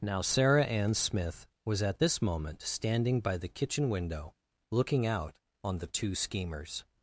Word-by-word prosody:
Now 100 -2 -1
Sarah 135 +8 +6
Ann 110 -4 +1
Smith 90 -5 0 0.2
was 105 -1 0
at 100 -1 -1
this 165 +1 +3
moment 80 -8 -2
standing 120 +3 +1
by 95 -5 -1
the 90 0 -8
kitchen 140 +5 -1
window, 85 -6 -4 0.4
looking 125 +2 +2
out 105 -9 -3 0.2
on 95 -3 -3
the 85 - -8
two 100 +2 -2
schemers. 85 -6 -4
105 Hz, 160 wpm, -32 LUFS, 85-120 Hz, 0.4 s, Sarah